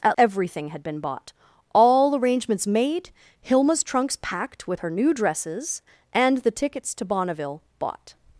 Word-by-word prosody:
At 215 - +4
everything 190 -10 +2
had 155 -2 -12
been 150 -2 -7
bought, 150 - -8 0.4
all 260 +6 +7
arrangements 250 -6 +1
made, 265 - 0 0.3
Hilma's 280 +5 +4
trunks 260 +1 -1
packed 260 -7 -6
with 180 - -4
her 170 - -6
new 260 - +2
dresses, 200 - -3 0.3
and 260 +1 +4
the 235 -2 +1
tickets 275 +3 -4
to 235 - -7
Bonneville 165 -8 -4 0.2
bought. - - -8
230 Hz, 150 wpm, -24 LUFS, 175-265 Hz, 0.4 s, all